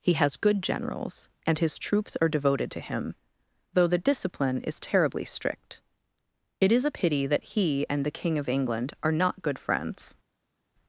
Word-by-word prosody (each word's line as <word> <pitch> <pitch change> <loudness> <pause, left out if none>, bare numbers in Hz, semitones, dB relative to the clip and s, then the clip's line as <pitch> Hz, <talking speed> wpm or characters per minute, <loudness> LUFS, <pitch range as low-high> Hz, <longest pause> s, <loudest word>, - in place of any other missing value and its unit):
He 175 - +4
has 145 -3 +3
good 210 -3 +2
generals, - - -4 0.2
and 160 -1 +2
his 160 -3 +1
troops 205 0 -1
are 165 - +4
devoted 140 -3 +1
to - - -5
him, - - -5 0.6
though 175 -1 +5
the 175 0 +3
discipline 175 - 0
is - - -4
terribly - - +2
strict. - - -5 0.8
It 190 +2 +6
is 245 +4 +5
a 295 - +2
pity 155 - 0
that 145 +1 +1
he 150 -9 0
and 145 -1 0
the 150 - 0
King 160 +1 -2
of 145 - -4
England 125 0 -1
are 155 - +2
not 180 +4 +1
good 145 -4 -1
friends. - - -2
155 Hz, 175 wpm, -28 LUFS, 140-185 Hz, 0.8 s, It